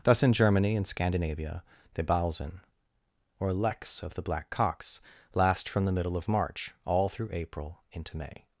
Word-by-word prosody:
Thus 125 0 +8
in 125 -3 +7
Germany 105 -2 +5
and 100 -2 -1
Scandinavia 85 -2 -1 0.3
the 80 - -3
balzen 85 0 -1 0.8
or 95 -1 -1
leks 105 +3 0
of - - -8
the - - -6
black - - -5
cocks - - 0 0.3
last 95 0 +4
from 100 -1 0
the 95 - +1
middle 90 -1 -1
of 85 - -7
March, 105 -1 -1
all 95 +2 +2
through 110 +2 -7
April 80 -2 -8
into 80 -2 -10
May. 75 -4 -12
90 Hz, 165 wpm, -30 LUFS, 85-100 Hz, 0.8 s, Thus